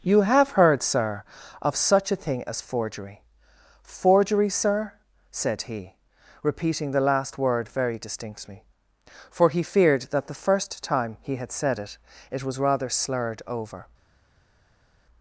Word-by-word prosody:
"You 205 +3 +6
have 270 +7 +5
heard, 165 - +6
sir, 105 -3 -1 0.4
of 145 -1 -1
such 195 0 +4
a 200 - +1
thing 145 -10 -5
as 115 - -6
forgery 105 - -7 0.6
forgery, 200 +2 +3
sir?" 205 +1 0 0.4
said - - -2
he, 95 -4 -11 0.5
repeating 150 -1 -2
the 140 -1 +2
last 135 0 0
word 120 -4 0
very 120 -3 -2
distinctly; 105 -2 -11 0.7
for 170 -1 +4
he 175 +1 -1
feared 155 -8 +4
that 140 0 -3
the 150 - -12
first 195 0 0
time 120 -7 -2
he 135 - -6
had 125 -1 -9
said 135 -6 -1
it, 105 0 -11 0.3
it 135 0 -6
was 130 -1 -5
rather 140 -1 +1
slurred 120 -2 -2
over. 115 -3 -9
135 Hz, 140 wpm, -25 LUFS, 115-180 Hz, 0.7 s, You